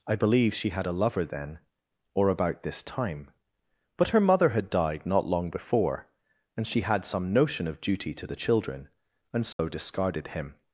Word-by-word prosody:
I 110 - +1
believe 110 +1 +4
she 110 - 0
had 95 -2 -4
a - - -1
lover 105 +1 0
then 75 +1 -9 0.5
or 100 0 +3
about 95 - -1
this - - -3
time; 70 -2 -5 0.7
but 175 - +3
her 225 - +6
mother 185 -2 +6
had 110 -3 -2
died 80 -4 -1
not 95 +1 +2
long 90 -1 -1
before, - - -1 0.5
and 110 - -3
she 115 0 +2
had 105 -4 0
some 90 -1 0
notion 125 - +3
of 80 - -8
duty 95 -1 -2
to - - -6
the - - -8
children, 75 -12 -1 0.4
and 115 -1 0
so 80 -7 +1
discarded 90 -2 0
him. 75 -3 -9
95 Hz, 185 wpm, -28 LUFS, 80-110 Hz, 0.7 s, her